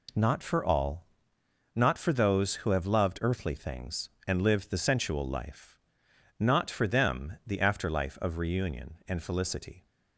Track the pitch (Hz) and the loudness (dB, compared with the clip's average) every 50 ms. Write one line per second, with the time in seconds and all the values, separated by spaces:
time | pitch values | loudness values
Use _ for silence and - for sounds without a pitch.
0 | _ - _ 110 107 113 143 170 - - - 165 - 85 82 71 69 71 78 90 | _ -4 _ 2 2 2 2 0 -2 -2 -2 0 2 2 2 2 2 -2 -4 -8
1 | - _ _ _ _ _ _ _ _ _ _ _ _ _ _ 117 120 135 - - | -12 _ _ _ _ _ _ _ _ _ _ _ _ _ _ 2 2 2 2 2
2 | - 175 147 123 110 101 95 95 98 98 - - - 113 95 92 87 98 107 110 | -2 -2 2 4 4 6 6 4 2 0 -2 -4 0 2 2 2 2 2 2 4
3 | 101 95 - - - 120 123 - - 82 69 65 - 76 67 62 64 60 - - | 4 2 0 0 0 0 0 0 -2 -6 -6 -4 -6 -8 -8 -8 -10 -8 -8 -10
4 | - - _ _ - - 92 90 92 110 107 101 - - - 90 - - 135 120 | -10 -10 _ _ -4 -2 0 2 4 4 4 2 0 -4 -4 -2 0 0 0 0
5 | - - 78 71 71 65 65 64 - - - - - - _ _ _ _ _ _ | 0 -2 -2 -2 -2 -2 -4 -4 -6 -8 -14 -16 -20 -20 _ _ _ _ _ _
6 | _ _ _ _ _ _ _ _ 110 117 135 165 - - - - 123 92 107 131 | _ _ _ _ _ _ _ _ 2 2 2 2 0 -4 -2 -2 0 2 2 2
7 | 135 87 64 62 69 78 95 - _ 113 101 92 - 101 101 - - 85 78 76 | 2 2 0 -4 -6 -10 -10 -12 _ -6 -2 2 2 2 2 0 -2 -2 0 -2
8 | 69 69 - - - 90 80 82 85 85 87 92 95 87 67 60 - - 82 - | -2 -4 -6 -4 -4 -4 -2 -2 -2 0 0 0 -2 -2 -4 -6 -10 -14 -16 -18
9 | _ - 92 82 - - 90 90 92 - - - - - - - _ _ _ _ | _ -4 -4 -4 -2 -2 -2 -2 -2 -2 -4 -8 -8 -10 -18 -18 _ _ _ _
10 | _ _ _ | _ _ _